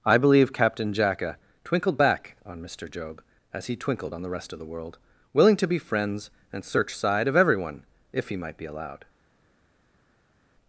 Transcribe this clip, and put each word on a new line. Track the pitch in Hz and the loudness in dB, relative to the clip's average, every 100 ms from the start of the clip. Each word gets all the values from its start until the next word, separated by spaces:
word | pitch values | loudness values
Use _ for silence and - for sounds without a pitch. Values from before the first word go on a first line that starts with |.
I | 110 117 | 6 6
believe | 143 139 131 | 8 6 6
Captain | - 113 - 107 | 4 0 2 -4
Jacka | 101 101 95 85 - _ _ | 0 0 0 -6 -8 _ _
twinkled | - 175 190 | -4 0 0
back | 139 139 - - _ | 2 2 2 -6 _
on | 104 85 | -18 -14
Mister | 85 - 80 | -14 -12 -12
Job | 87 80 78 _ _ _ | -10 -10 -14 _ _ _
as | 92 - | -12 -8
he | |
twinkled | 120 - 123 92 | -6 -4 -4 -6
on | 85 | -8
the | 90 | -8
rest | 90 - | -8 -10
of | 78 | -14
the | 80 | -10
world, | 82 82 - _ _ _ | -10 -12 -16 _ _ _
willing | 135 202 202 | 4 6 6
to | 175 | 0
be | 170 | -2
friends | - 104 104 104 - _ _ | -2 -2 -2 -4 -10 _ _
and | 98 | -12
search | - 120 104 - | -2 -2 -2 -2
side | 104 101 120 | -2 0 2
of | 151 | 2
everyone, | 180 101 82 69 _ _ _ | 2 2 -2 -10 _ _ _
if | 131 - | -8 -6
he | 95 | -8
might | 82 73 | -8 -10
be | 80 | -10
allowed. | 76 78 69 - _ _ _ _ _ _ _ _ _ _ _ _ _ _ _ | -10 -10 -12 -20 _ _ _ _ _ _ _ _ _ _ _ _ _ _ _